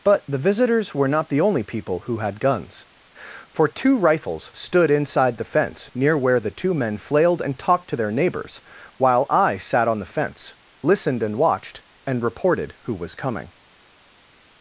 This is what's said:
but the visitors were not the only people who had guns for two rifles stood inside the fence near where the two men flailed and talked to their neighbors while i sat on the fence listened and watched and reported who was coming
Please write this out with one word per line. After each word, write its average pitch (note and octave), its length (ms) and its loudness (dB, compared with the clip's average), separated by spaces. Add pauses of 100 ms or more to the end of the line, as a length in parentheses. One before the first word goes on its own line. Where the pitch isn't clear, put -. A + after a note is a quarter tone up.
but G3+ 240 4
the C#3 120 -4
visitors G#3+ 560 0
were C#3 120 2
not D3+ 220 0
the C#3+ 120 2
only F3+ 200 2
people G2+ 380 -4
who A#2 180 -6
had G#2 220 -4
guns A#2+ 480 -2 (640)
for D#3 160 2
two C4+ 280 2
rifles D#3 560 0
stood F3 380 2
inside C#3 480 2
the A2 140 -8
fence - 420 -2
near D3 240 2
where B2+ 220 2
the G#2 100 -2
two F3+ 240 -2
men A2+ 240 -2
flailed D#3+ 460 2
and C#3 180 -4
talked F3+ 300 0
to C#3 80 -4
their G#2+ 140 -2
neighbors - 500 -4 (340)
while B2+ 340 2
i D#3+ 280 2
sat A#2 320 0
on A2+ 100 0
the F#2 140 -10
fence - 420 -6 (260)
listened C#3+ 400 0
and G#2+ 160 -4
watched C3 460 -2 (240)
and B2+ 160 -4
reported A2+ 600 -2
who A#2+ 120 -6
was F2 180 -10
coming G#2+ 380 -8 (1080)